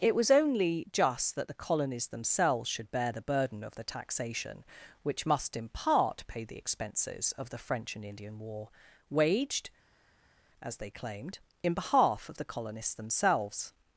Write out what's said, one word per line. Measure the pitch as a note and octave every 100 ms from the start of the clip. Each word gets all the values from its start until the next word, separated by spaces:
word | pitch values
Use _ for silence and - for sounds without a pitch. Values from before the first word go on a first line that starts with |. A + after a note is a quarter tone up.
It | A3+
was | A3 A#3
only | C#4 D4+ A#3+ F3 E3 -
just | - D3+ A#2+ -
that | - -
the |
colonies | - - D#3+ C#3 A#2+ -
themselves | A#2 A2+ - E3 A#2+ A#2
should | - A2
bear | B2+ A#2+
the | A2+
burden | B2 C#3 C3 G#2+
of | G#2+
the | -
taxation | A2+ B2 A#2+ - A#2+ A2+ A2 G2+ - - - _
which | D3 C3 D#3
must | D3 -
in | A#2+ A2+
part | - D#4 C#4 B2+ -
pay | - A#2
the | A2 -
expenses | - - G#2+ - - F#2 - -
of | C3
the | A#2+
French | - B2 A2+
and | A#2
Indian | G#2 G#2 G#2 G#2+
War, | A2 G#2+ G#2+ - - _ _
waged, | C#3+ D#3 G#3 C#4+ - - _ _ _ _ _ _ _ _ _
as | B2+ -
they | G#2
claimed, | - A#2+ G#2 D3 - _ _
in | F3
behalf | E3+ - C#4 E3 G#2 -
of | -
the |
colonists | C#3 - A2 A2 -
themselves. | - A2 - G3+ C#3+ G#2 - - _ _